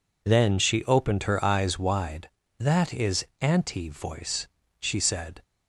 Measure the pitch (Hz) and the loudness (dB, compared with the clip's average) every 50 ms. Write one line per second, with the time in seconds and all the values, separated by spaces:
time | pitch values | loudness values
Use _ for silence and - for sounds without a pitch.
0 | _ _ _ _ _ 101 110 117 120 104 98 95 - - - - - - 131 131 | _ _ _ _ _ 4 4 6 6 4 4 2 2 0 0 -2 2 4 2 4
1 | - - 104 95 - - 101 95 - 101 101 98 98 92 87 - 95 92 98 98 | 4 2 -2 0 0 0 0 2 2 2 2 2 0 0 -2 0 0 0 0 0
2 | 90 78 78 82 - - _ _ _ _ _ _ 113 139 160 180 175 - - 123 | -2 -4 -8 -12 -14 -16 _ _ _ _ _ _ 0 2 2 2 2 0 -2 -2
3 | 117 101 92 - - _ _ _ - 139 165 180 180 - - 95 85 78 71 - | -2 0 0 -2 -4 _ _ _ 0 2 2 2 0 -2 -6 -6 -8 -8 -10 -8
4 | - - 82 80 - - - - - _ _ _ _ _ _ _ - - - 104 | -10 -10 -8 -10 -8 -6 -6 -6 -8 _ _ _ _ _ _ _ -6 -4 -2 0
5 | - - - 82 85 80 82 - _ _ _ _ _ | 0 0 -2 -2 -8 -12 -14 -18 _ _ _ _ _